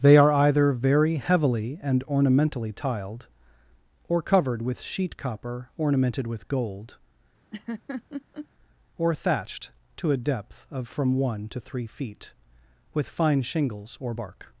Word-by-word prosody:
They 145 +1 +11
are 145 +1 +9
either 145 0 +5
very 145 +5 +3
heavily 135 -6 +1
and 130 -2 +1
ornamentally 140 -4 +2
tiled, 115 -3 -5 0.8
or 170 -1 +2
covered 130 - +2
with 125 +1 -3
sheet 185 -2 -3
copper 120 0 -7
ornamented 135 -5 +1
with 115 -2 -7
gold, 115 -6 -4 2.0
or 165 -1 +1
thatched - - -2 0.3
to 155 - +1
a 135 - +2
depth 125 -4 -4
of 130 -5 -6
from 130 +1 0
one 110 -5 -2
to 125 - -7
three 125 0 -7
feet, 110 -1 -10 0.6
with 150 -2 -1
fine 150 -5 +2
shingles 120 -6 -3
or 120 -3 -4
bark. 110 -5 -10
130 Hz, 130 wpm, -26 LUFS, 120-145 Hz, 2.0 s, They